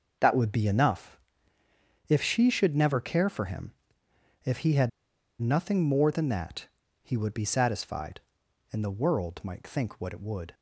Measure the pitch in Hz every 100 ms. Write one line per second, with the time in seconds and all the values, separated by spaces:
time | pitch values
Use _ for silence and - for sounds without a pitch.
0 | _ _ 127 127 113 110 107 101 139 90
1 | - - _ _ _ _ _ _ _ _
2 | _ 151 - - 240 - 185 147 151 135
3 | - 170 196 - 92 92 87 _ _ _
4 | _ _ _ _ - 123 160 143 123 _
5 | _ _ _ - 117 147 - 202 156 139
6 | 151 156 151 98 82 - - _ _ _
7 | _ 117 107 110 104 131 123 104 - 78
8 | 78 - _ _ _ _ _ 113 104 98
9 | 151 131 87 87 98 87 - - 117 -
10 | - 98 101 101 85 -